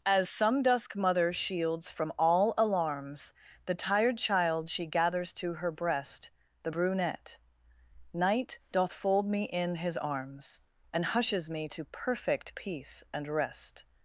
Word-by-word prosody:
As 190 -2 +5
some 225 +6 +4
dusk 245 -4 +3
mother 180 -3 +3
shields 165 -2 -1
from 160 0 -3
all 175 +7 +5
alarms 150 -10 +1 0.3
The 180 - 0
tired 210 +7 +2
child 170 -7 +2
she 170 0 -1
gathers 175 +2 +1
to 175 -2 -3
her 175 +2 -3
breast, 155 -4 -2 0.3
The 160 - -3
brunette 175 +1 -2 0.7
Night 200 +8 +1
doth 185 -1 +2
fold 195 +1 +2
me 205 0 0
in 175 0 -2
his 175 0 -2
arms, 140 -1 -2 0.3
And 170 +1 +1
hushes 200 -5 +1
me 155 -1 -5
to 155 0 -5
perfect 250 - -3
peace 165 -9 -2
and 145 - -5
rest. 150 0 -1
175 Hz, 140 wpm, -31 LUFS, 160-195 Hz, 0.7 s, As